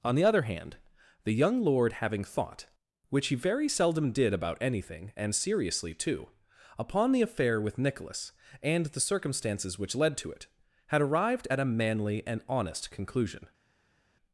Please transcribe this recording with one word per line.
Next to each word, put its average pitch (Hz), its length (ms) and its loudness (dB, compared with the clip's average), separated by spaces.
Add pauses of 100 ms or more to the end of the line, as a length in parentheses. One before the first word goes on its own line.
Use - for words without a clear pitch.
On 120 120 2
the 156 80 4
other 208 200 6
hand, 82 340 -8 (460)
the 110 100 2
young 190 280 4
lord 131 320 4
having 104 300 -2
thought - 440 -6 (420)
which 135 180 0
he 143 80 2
very 214 320 0
seldom 160 460 2
did 113 200 4
about 85 300 -2
anything 101 540 -4
and 104 180 -2
seriously 95 640 -2
too, - 320 -4 (500)
upon 220 320 0
the 254 120 4
affair 120 380 2
with 107 160 -2
Nicholas, - 560 -4 (300)
and 165 240 2
the 143 140 -6
circumstances 107 800 -2
which 101 160 -4
led 147 200 2
to - 140 -8
it, - 160 -14 (420)
had 147 140 2
arrived 185 460 0
at 135 120 2
a 139 40 0
manly 110 640 2
and 110 220 -4
honest 117 420 -2
conclusion. - 560 -4 (880)